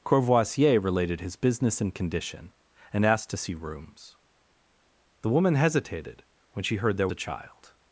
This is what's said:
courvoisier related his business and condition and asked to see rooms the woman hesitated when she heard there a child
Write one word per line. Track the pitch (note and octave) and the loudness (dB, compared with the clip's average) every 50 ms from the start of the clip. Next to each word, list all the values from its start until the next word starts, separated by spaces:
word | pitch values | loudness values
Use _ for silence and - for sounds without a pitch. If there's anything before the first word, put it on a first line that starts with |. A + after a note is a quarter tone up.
| _ | _
courvoisier | - C#3+ C3+ B2+ A#2+ B2+ A#2+ A2 - - C#3 D3 D3 B2+ G#2+ | 2 2 4 4 4 4 4 2 0 2 2 4 4 4 4
related | F#2+ F#2+ F#2 F#2 F2+ F2 F2 E2 | 2 2 0 0 0 0 -2 -4
his | F#2 F2+ - | -6 -10 -6
business | _ - B2+ A#2+ - C3 A#2 - - | _ 0 0 0 2 0 -2 0 -2
and | A2+ F#2+ - | -4 -4 -4
condition | - F#2+ E2 E2+ E2 - - - - - - _ _ _ _ _ _ - - | -4 -4 -4 -4 -4 -6 -8 -12 -14 -18 -20 _ _ _ _ _ _ -18 -6
and | - G#2 G#2+ | -2 2 4
asked | G#2+ A2+ A2 - - | 4 2 2 0 -8
to | - | -8
see | - - - F2 | -8 -6 -8 -8
rooms | D#2+ D#2+ D#2 D#2 D2 E2 - - - - - - _ _ _ _ _ _ _ _ _ _ _ _ _ _ _ _ _ _ _ _ _ | -8 -8 -10 -10 -12 -14 -18 -20 -20 -20 -20 -20 _ _ _ _ _ _ _ _ _ _ _ _ _ _ _ _ _ _ _ _ _
the | - A2 | -2 2
woman | A#2 D#3+ F#3+ F#3 D#3 | 2 4 4 4 4
hesitated | C3+ D3+ E3 D3+ C#3+ - - F2+ D#2+ C2+ B1+ A#1+ - _ _ _ _ _ _ _ | 4 2 2 2 0 -2 -2 -10 -10 -10 -12 -16 -18 _ _ _ _ _ _ _
when | G2+ F#2 | -8 -4
she | - A2+ | -4 -4
heard | G2+ A2+ A2+ G2 | 0 0 0 0
there | F#2+ G2 F#2 | 2 0 -2
a | F2+ | -2
child | - - - C#2+ A1 - - - _ - - _ _ _ _ | -6 -8 -8 -8 -10 -10 -18 -20 _ -20 -20 _ _ _ _